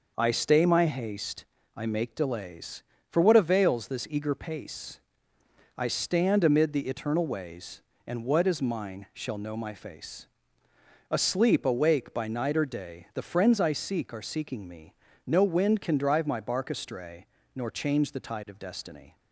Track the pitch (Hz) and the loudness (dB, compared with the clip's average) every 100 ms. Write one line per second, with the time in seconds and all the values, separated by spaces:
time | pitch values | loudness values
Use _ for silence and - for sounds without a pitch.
0 | _ - 117 117 - 151 175 170 165 135 | _ -2 0 0 4 4 6 4 2 0
1 | 113 101 - - - _ _ - 110 107 | -6 -8 -10 -12 -18 _ _ -6 -4 -2
2 | 120 - 139 117 92 85 - - _ _ | -4 -2 -2 -2 -6 -12 -14 -16 _ _
3 | _ 170 185 226 156 190 190 120 - 127 | _ 4 8 6 6 4 4 2 -4 -8
4 | - 147 147 139 - 160 104 - - - | -4 -2 -2 -4 -4 -8 -8 -14 -14 -18
5 | _ _ _ _ _ _ _ - 123 - | _ _ _ _ _ _ _ -4 -4 -2
6 | - 170 185 202 170 147 156 143 127 - | 0 2 4 4 6 6 4 0 -4 -4
7 | 147 156 160 101 90 85 - - _ _ | 0 0 0 -4 -6 -12 -14 -18 _ _
8 | - 120 117 156 185 151 127 117 101 95 | -8 -6 0 2 2 0 -2 -2 -6 -10
9 | 101 - - 104 107 110 110 104 101 80 | -14 -10 -8 -6 -6 -6 -8 -10 -14 -14
10 | - - - _ _ _ _ _ _ _ | -16 -16 -20 _ _ _ _ _ _ _
11 | _ 156 - 185 233 160 135 120 151 151 | _ -2 0 4 4 6 2 2 4 2
12 | - - 110 117 135 156 143 117 90 85 | 0 -6 -4 -2 0 0 0 -4 -10 -14
13 | - - - 175 220 214 165 147 - 190 | -10 -10 -2 2 4 4 2 -2 -4 -4
14 | - 110 - 156 151 113 92 85 80 _ | -4 -10 -6 -6 -6 -8 -8 -14 -18 _
15 | _ _ - 165 202 170 202 214 - 147 | _ _ 0 2 4 2 2 2 2 0
16 | 139 156 151 117 104 123 131 147 - 98 | 2 0 0 -4 -2 -4 -4 -8 -8 -10
17 | 87 85 _ _ _ 131 117 - 147 147 | -10 -14 _ _ _ -6 -6 -4 0 2
18 | 143 127 - 110 104 98 95 92 - 76 | 0 -4 -8 -8 -8 -10 -10 -10 -14 -16
19 | 69 _ _ | -18 _ _